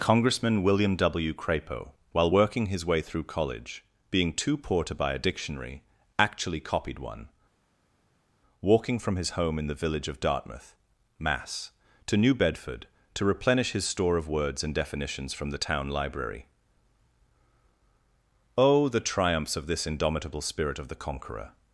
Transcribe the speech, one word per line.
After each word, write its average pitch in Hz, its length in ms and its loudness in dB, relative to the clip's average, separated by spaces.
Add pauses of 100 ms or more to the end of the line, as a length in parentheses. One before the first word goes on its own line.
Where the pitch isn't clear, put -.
Congressman 113 600 4
William 98 320 4
W. 85 360 0
Crapo, 76 580 -4 (240)
while 85 180 6
working 104 380 4
his 95 180 -4
way 85 160 2
through 78 240 -4
college, 62 580 -6 (280)
being 87 240 2
too 147 240 -2
poor 90 260 0
to - 100 -6
buy 69 200 -2
a 67 40 -4
dictionary, 67 680 -6 (340)
actually 92 420 -2
copied - 380 -4
one, 55 320 -12 (1300)
walking 113 380 6
from 104 160 0
his 87 160 -2
home 82 260 0
in 76 100 -2
the 73 140 -4
village 78 280 -2
of 73 100 -8
Dartmouth, - 560 -4 (420)
Mass., - 540 -4 (360)
to 110 100 2
New 123 180 6
Bedford 78 520 -2 (260)
to - 100 -4
replenish 120 480 2
his 98 140 -2
store 87 320 2
of 78 100 -2
words 73 380 -2
and 76 100 -4
definitions 71 580 -4
from 71 180 -6
the 71 60 -6
town 69 340 -4
library. 65 580 -6 (2000)
Oh, 143 300 6
the 117 120 0
triumphs 85 560 0
of 76 120 -8
this 82 180 -2
indomitable 76 560 -2
spirit 73 380 -4
of 67 80 -12
the - 80 -10
conqueror! - 560 -10 (220)